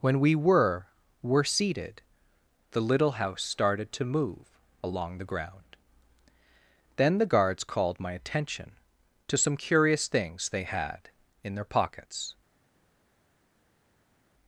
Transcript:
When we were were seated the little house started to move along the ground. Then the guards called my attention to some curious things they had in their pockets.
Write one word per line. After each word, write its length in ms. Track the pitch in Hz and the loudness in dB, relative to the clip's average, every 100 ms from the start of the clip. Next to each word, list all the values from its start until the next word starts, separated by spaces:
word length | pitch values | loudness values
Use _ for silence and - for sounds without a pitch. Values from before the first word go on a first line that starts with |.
When 180 | 131 135 | 2 4
we 140 | 147 | 4
were 540 | 156 160 180 107 90 - _ _ _ | 4 4 6 4 0 -8 _ _ _
were 220 | 123 139 | 0 2
seated 580 | 143 - 202 151 85 - _ _ _ _ _ _ _ | 2 0 -2 -4 -8 -14 _ _ _ _ _ _ _
the 100 | 117 | -2
little 300 | 113 135 151 | 2 4 2
house 320 | 110 98 95 | 2 -4 -4
started 480 | - - 104 101 107 | -8 0 0 0 -6
to 140 | - | -6
move 540 | 123 147 127 82 - _ _ _ | -2 -2 -2 -6 -18 _ _ _
along 360 | 92 92 85 92 | -6 -6 -6 -8
the 100 | 92 | -8
ground. 460 | 90 80 95 _ - _ _ _ _ _ _ _ _ _ _ _ | -8 -8 -14 _ -20 _ _ _ _ _ _ _ _ _ _ _
Then 240 | - 143 196 | 0 2 2
the 120 | 214 | 4
guards 320 | 110 95 95 | 4 4 0
called 360 | - - 90 - | -4 -2 -2 -2
my 140 | 90 | -8
attention 580 | 90 - 151 147 - - - _ _ _ _ - | -8 -4 -4 -4 -10 -12 -20 _ _ _ _ -2
to 100 | 143 | 0
some 200 | 151 143 | 2 0
curious 500 | - 160 156 151 - | 2 4 4 2 0
things 420 | 127 87 90 - | -2 -2 -8 -6
they 140 | 98 | -6
had 460 | 92 95 76 - - _ _ _ | -4 -4 -4 -8 -18 _ _ _
in 100 | 104 | -8
their 120 | 101 | -6
pockets. 680 | 101 123 90 - - - - - _ _ _ _ _ _ _ _ _ _ _ _ _ _ _ _ _ _ _ _ | -2 0 0 -6 -16 -12 -12 -16 _ _ _ _ _ _ _ _ _ _ _ _ _ _ _ _ _ _ _ _